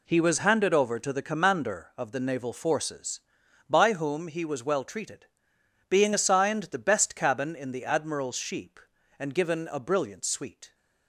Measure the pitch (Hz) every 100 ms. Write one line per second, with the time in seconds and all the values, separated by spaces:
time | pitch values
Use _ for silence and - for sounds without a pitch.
0 | _ 170 165 143 175 220 196 160 120 117
1 | 143 135 - 156 185 185 113 90 - -
2 | 117 127 131 131 120 - 165 135 - 80
3 | - - _ _ _ _ _ 156 214 180
4 | 156 147 170 156 160 139 120 143 123 220
5 | - 101 _ _ _ _ _ _ _ 185
6 | 208 202 - 185 196 214 180 135 113 208
7 | - - 156 131 147 151 135 127 117 156
8 | 156 147 131 - - 165 90 - _ _
9 | _ _ 139 131 170 160 165 143 120 190
10 | 117 95 - - 127 _ - _ _ _